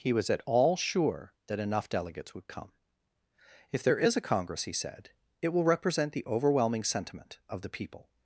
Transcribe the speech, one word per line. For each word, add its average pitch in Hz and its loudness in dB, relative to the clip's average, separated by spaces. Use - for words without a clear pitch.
He 127 2
was 110 2
at 95 0
all 131 4
sure 123 -2
that 104 -4
enough 104 0
delegates 85 -6
would 92 -14
come. - -12
"If 120 -2
there 123 4
is 233 4
a - 0
Congress," 87 -2
he - -8
said, - -8
"it 165 0
will 175 0
represent 165 2
the - -4
overwhelming 117 2
sentiment - -6
of 95 -6
the - -8
people. - -10